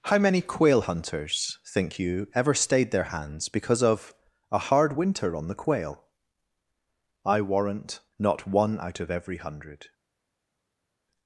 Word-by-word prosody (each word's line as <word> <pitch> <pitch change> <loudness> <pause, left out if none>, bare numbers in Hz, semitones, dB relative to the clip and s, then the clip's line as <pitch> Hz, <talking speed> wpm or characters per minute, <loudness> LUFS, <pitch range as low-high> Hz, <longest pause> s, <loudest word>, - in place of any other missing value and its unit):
How 205 - +4
many 195 -3 +4
quail 160 -4 +5
hunters, 85 -4 -3
think - - -3
you, 95 +2 -3
ever 130 +4 +3
stayed 130 -2 +3
their 90 -2 +1
hands 75 -3 -6
because 120 +3 0
of 110 -4 +2 0.4
"a - - +2
hard 145 +2 +3
winter 170 - -1
on 75 +2 -7
the - - -6
quail?" - - -3 1.2
I 105 - +3
warrant 100 +1 -2 0.2
not - - 0
one 105 +2 +2
out 90 0 -9
of - - -7
every 90 0 -5
hundred! 75 -3 -13
100 Hz, 140 wpm, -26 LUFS, 85-130 Hz, 1.2 s, quail